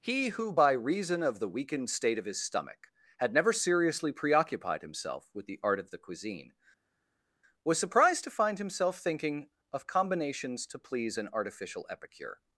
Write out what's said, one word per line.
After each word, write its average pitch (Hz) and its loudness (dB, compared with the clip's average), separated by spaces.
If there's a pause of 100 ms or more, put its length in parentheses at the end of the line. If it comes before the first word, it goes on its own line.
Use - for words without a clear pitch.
He 262 0
who 220 -4
by 147 8
reason 170 0
of 135 0
the 98 -2
weakened 131 -4
state 113 0
of 104 -4
his 98 -6
stomach - -6 (300)
had 117 0
never 170 6
seriously 170 2
preoccupied 147 2
himself 78 -10
with 101 -10
the 98 -10
art 101 4
of 95 -10
the 87 -12
cuisine, 85 -10 (1120)
was 160 2
surprised 294 4
to 277 -10
find 208 0
himself 185 -2
thinking 151 -2 (240)
of - -6
combinations 156 -2
to - -16
please 117 -4
an 104 -4
artificial 95 -6
epicure. - -12 (160)